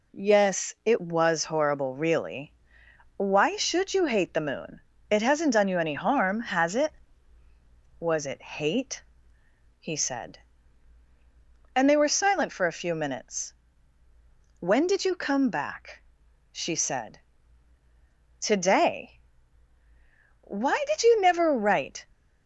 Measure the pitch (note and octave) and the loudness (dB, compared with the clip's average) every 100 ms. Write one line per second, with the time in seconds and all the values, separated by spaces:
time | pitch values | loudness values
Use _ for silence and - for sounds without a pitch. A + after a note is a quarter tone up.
0 | _ - G3 G#3 G3+ F#3 - - - A3+ | _ -4 4 6 6 0 -8 -4 0 0
1 | E3+ E3 E3 D#3+ - D#3+ D3 C#3+ C3+ C3 | 0 2 2 2 -2 0 0 0 -4 -2
2 | D#3+ D3+ F2+ G#2+ C#3+ _ _ - - - | 0 0 -2 -10 -14 _ _ -20 -20 -20
3 | - - G3 G3 B3 G#4 - E4+ G4 F#4+ | -20 -6 2 2 2 0 -2 -2 -2 -2
4 | D#4+ A3 E3 D#3+ D3+ G#2+ - - _ _ | 0 0 -2 -4 -4 -8 -10 -20 _ _
5 | _ G#3 A3+ D4 D#4+ G#3+ G3 F3+ D#3+ C3+ | _ 0 2 0 2 2 2 0 -2 -2
6 | F3 C4+ F#3+ G#3+ A#3 F#3 E3+ A3 D4+ - | -2 0 0 -2 -4 -2 0 0 -4 -6
7 | _ _ _ - - _ _ - _ - | _ _ _ -20 -20 _ _ -20 _ -8
8 | E3+ D#3+ D3 - - - D#3 G#3+ C4 - | -2 -2 -4 -12 -14 -6 -2 -2 -4 -12
9 | - _ - _ _ _ _ _ - D3+ | -16 _ -20 _ _ _ _ _ -10 -6
10 | - B2 E2+ - _ _ _ _ - - | -6 -6 -12 -18 _ _ _ _ -20 -20
11 | _ _ _ _ _ - - B3+ C4+ D4 | _ _ _ _ _ -20 -6 2 4 4
12 | D4 - G4 F#4+ G3+ - F3 - F3 D#3+ | 2 2 0 2 -2 0 -2 -2 -6 -4
13 | D3 B2+ - - - _ _ _ _ _ | -4 -6 -10 -12 -12 _ _ _ _ _
14 | _ - _ _ _ _ E3+ A3+ F4+ G4 | _ -20 _ _ _ _ 0 2 2 0
15 | F#4 F4+ - C#4 C4 D#3 A#2 - - - | 0 -4 -2 0 0 -2 -6 -10 -18 -20
16 | - _ _ _ _ - - D#3+ - C3+ | -20 _ _ _ _ -12 -6 -4 -4 -4
17 | G#2+ - _ _ _ _ _ _ _ _ | -8 -18 _ _ _ _ _ _ _ _
18 | _ _ _ _ - G#3 F3 A#3+ E4+ F#2+ | _ _ _ _ -2 0 2 2 2 -2
19 | - _ _ _ _ _ _ _ _ - | -16 _ _ _ _ _ _ _ _ -20
20 | - _ _ _ - G3+ C4 A#4 C#5+ D5+ | -20 _ _ _ -12 -4 -2 -2 -2 2
21 | A#4 A4+ F#4 E4+ E4 B3+ G3+ F3 C3 - | 4 6 4 4 2 2 2 0 -2 -14
22 | - _ _ _ | -20 _ _ _